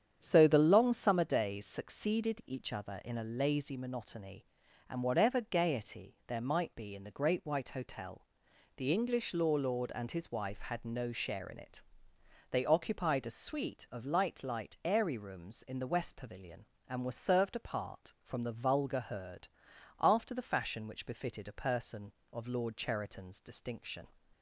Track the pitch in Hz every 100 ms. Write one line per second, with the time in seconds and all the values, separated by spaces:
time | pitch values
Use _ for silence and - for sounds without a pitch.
0 | _ _ - 170 156 151 156 202 247 233
1 | - 180 165 131 104 101 - - - -
2 | 208 220 226 220 - 131 - 107 104 98
3 | - 120 113 120 143 147 135 131 127 127
4 | - 113 98 95 _ _ _ - - 123
5 | 123 135 226 247 220 175 175 127 - 110
6 | 95 _ - 117 123 165 180 - 104 98
7 | 98 - 147 180 151 143 - 135 120 -
8 | 92 - _ _ _ _ _ - 131 190
9 | 240 240 - 170 165 147 131 123 123 -
10 | 120 165 165 113 101 104 - 120 117 117
11 | 120 117 - 98 90 87 - - - -
12 | - _ - - - 131 127 165 - 208
13 | 170 139 120 - - 302 180 - - 120
14 | 127 170 190 - 131 117 104 - 165 214
15 | 196 120 101 92 87 - - 131 127 175
16 | - - 120 98 92 82 - _ _ 127
17 | 127 127 - 185 196 226 - 127 98 98
18 | - _ - 123 120 113 131 143 139 131
19 | - 104 92 90 - _ - - - -
20 | 170 226 - 247 - 135 - 113 110 -
21 | - 123 127 - 101 - 139 123 - 107
22 | 101 _ _ 120 117 123 117 110 - 110
23 | 104 - 92 92 - - - 117 - -
24 | - - _ _